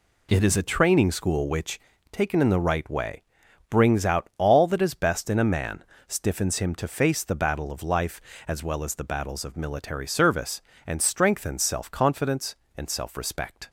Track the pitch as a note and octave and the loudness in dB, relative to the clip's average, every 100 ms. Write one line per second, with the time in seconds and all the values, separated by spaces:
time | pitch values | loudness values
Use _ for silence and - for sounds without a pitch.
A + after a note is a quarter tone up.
0 | _ _ - F#2+ G#2 G2 - - E3 F#3 | _ _ 0 4 4 2 -2 2 4 6
1 | F#2 - F#2 D2+ C#2+ D#2+ - - _ _ | 4 2 0 0 0 -2 -4 -12 _ _
2 | _ - G3+ E3+ C3 F#2 E2+ D#2+ - D2+ | _ -4 0 4 4 4 2 0 -2 -6
3 | A1 - _ _ _ _ _ A2+ A#2 A2 | -6 -8 _ _ _ _ _ 4 6 4
4 | F#2 E2+ - - G2 C3+ F3 F#3+ F#3+ - | 4 0 -2 0 6 6 6 2 -2 0
5 | E2+ E2+ - G#2+ A2+ E2 A#1+ G#1 _ - | -2 -2 -2 0 2 0 -4 -10 _ -20
6 | _ - G#2 - F#2+ - F2+ E2+ - - | _ -4 -2 0 -2 0 -4 -4 -8 0
7 | D3+ D#3 - D#2+ D#2 D2+ C#2+ C#2+ D#2+ F2 | 0 0 -4 -2 0 -2 -6 -8 -2 0
8 | F2 - - - - D#2 E2 D2+ D#2 - | -2 -8 -20 -16 -8 -6 -4 -6 -6 -8
9 | C#2 C#2+ C2+ C#2 C#2+ D#2 D2+ C#2+ - D2 | -6 -6 -6 -8 -10 -8 -8 -8 -8 -10
10 | C2+ - E3+ E2+ - - _ _ - D#2+ | -6 0 2 0 -6 -12 _ _ -8 -2
11 | - - F#3+ G#3 E2+ C2 - B1+ - - | -2 2 0 0 -4 -4 -4 -4 -8 0
12 | C3+ C#3+ C3+ C3+ - - _ - D2 - | 0 2 -2 -2 -6 -12 _ -12 -8 -8
13 | A#1+ - - - C#2 _ - | -8 -8 -8 -8 -10 _ -20